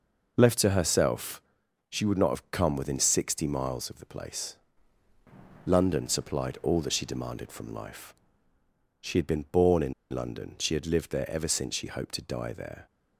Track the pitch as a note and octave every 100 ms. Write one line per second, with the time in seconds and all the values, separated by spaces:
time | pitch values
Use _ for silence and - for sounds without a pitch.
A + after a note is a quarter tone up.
0 | _ _ _ - A#2+ - G#2 G2 E2 -
1 | C#2+ A#1+ - - _ _ _ _ _ -
2 | G#2+ F#2+ F2 B1 _ - E2 C#2 C#2 C2+
3 | - - - - D2 C#2 C2 B1 - -
4 | - - - - - - _ _ _ _
5 | _ _ - - - - - F2+ F#2 D2+
6 | B1 - - D2 C2 - - E2+ C#2+ -
7 | - B1 A#1+ A#1 A1 - A1 A1 G#1 -
8 | - - _ _ _ _ _ _ _ _
9 | - F#2+ D2+ D#2 D2 F2+ F2+ F2 C#2 C2
10 | _ B1+ B1 G#1 G1+ - - D#2 E2 E2
11 | - C#2 A#1+ D#2+ D#2+ - B1+ - - -
12 | - - A#1+ B1 A#1 G#1 G1+ G1+ - _
13 | _